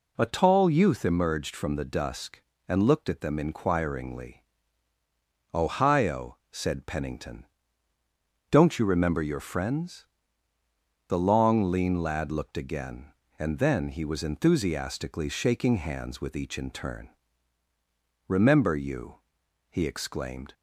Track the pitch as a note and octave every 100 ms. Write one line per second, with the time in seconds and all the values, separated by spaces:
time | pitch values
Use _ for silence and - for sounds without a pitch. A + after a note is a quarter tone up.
0 | _ - A#2 - F#3 F#3+ F#3+ D3+ G3+ B2+
1 | F#2 F2 E2+ D#2 C#2+ - D#2+ D2 C#2 E2+
2 | C#2 - - - _ _ - F#2+ A2 D#3
3 | - - D#2 D2+ D2+ - F#2+ E2+ D#2+ C2+
4 | B1+ B1 A#1+ - _ _ _ _ _ _
5 | _ _ _ _ _ E2 D#2+ - C#3 D3
6 | G2+ C2 B1 - _ - F2 C#2+ - D#2+
7 | C2+ A#1+ - A#1+ - _ _ _ _ _
8 | _ _ _ _ _ C#3+ E3+ - G2+ F2
9 | F2 E2 D2+ C#2+ - F2+ G2 D3 F3 -
10 | _ _ _ _ _ _ _ _ _ _
11 | _ F2+ F2+ A2 A2+ A2+ F#2+ F2+ F2+ F2+
12 | D#2+ D#2 D2+ D2+ D2+ - C2+ D2+ C2 B1
13 | C#2+ _ _ _ D#2 D2 D3 A#2 C#2+ D2
14 | D2+ D#2 D#2 D2+ E3 E3+ G2 D2 C2+ -
15 | D#2 - D2 - B2 A#2+ C3 A2+ D2+ C2+
16 | B1 C2 C#2 D2+ C#2 - C2+ - C#2 A1+
17 | - _ _ _ _ _ _ _ _ _
18 | _ _ - F#2+ A2+ D3+ F#2+ D#2 C#2 B1+
19 | A#1 - _ _ _ _ _ - D2+ -
20 | - D#2+ B1+ C2 C#2 _